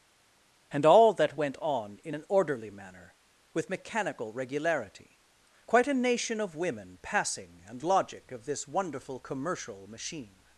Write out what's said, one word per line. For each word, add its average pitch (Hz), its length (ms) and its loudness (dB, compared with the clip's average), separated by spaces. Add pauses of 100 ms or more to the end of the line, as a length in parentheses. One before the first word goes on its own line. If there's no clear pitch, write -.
(720)
And 143 160 2
all 214 280 10
that 151 220 2
went 143 240 -2
on 117 440 -4
in 147 100 -8
an 151 160 -8
orderly 147 420 2
manner, 92 460 -18 (380)
with 165 160 -2
mechanical 175 640 -4
regularity, 131 880 -4 (480)
quite 247 200 4
a 285 80 0
nation 240 460 0
of 180 160 -6
women 107 460 -6
passing 92 640 -4
and 120 160 -12
logic 160 500 0
of 117 140 -12
this 143 220 -6
wonderful 139 520 -6
commercial 131 680 -8
machine. 110 580 -14 (140)